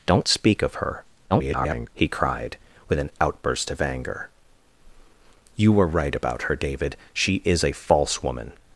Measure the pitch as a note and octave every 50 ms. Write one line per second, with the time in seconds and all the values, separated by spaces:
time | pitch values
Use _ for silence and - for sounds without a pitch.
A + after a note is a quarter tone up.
0 | _ - F2 G#2+ - - - - - A2 G#2+ - - - - - - - - -
1 | - - _ _ _ - G2 B2 - C#3 - - - - - - A#2 - _ -
2 | - - - - - C2 B1+ A#1 A#1 A1+ - - - - - - - - - D2
3 | C#2+ D2 - - - - - - - - C2 - - - D2 - - C#2 C2 B1+
4 | B1 - - - - - _ _ _ _ _ _ _ _ _ _ _ - - -
5 | - - _ _ _ - - _ _ _ _ - G#2+ G#2+ G#2+ G2+ F#2 E2 D#2+ E2+
6 | D2+ D2 C#2 - - B1+ A#1+ A#1+ - - D2 C#2 D2+ C#2+ C2+ C2+ - C#2 - -
7 | - - _ - - - F#2+ F#2+ - G2 F2 E2 - D2 C#2+ - - - E2+ D2
8 | C#2+ - - - - C#2+ B1 A#1+ A1+ B1 - - _ _ -